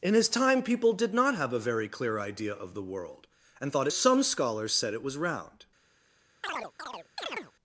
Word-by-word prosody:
In 185 +4 +1
his 225 0 +6
time 260 +2 +4
people 235 -1 +3
did 230 0 -1
not 255 +4 +4
have 135 -3 -2
a 120 - 0
very 110 -1 -2
clear 110 0 -3
idea 105 +1 -6
of 95 -3 -13
the 105 - -9
world 95 0 -11 0.3
and 140 +2 -5
thought 140 -1 0
some 255 - +5
scholars 110 - 0
said - - +2
it 115 - -6
was 140 +1 -6
round. 170 -1 -5
140 Hz, 175 wpm, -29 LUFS, -, 0.3 s, his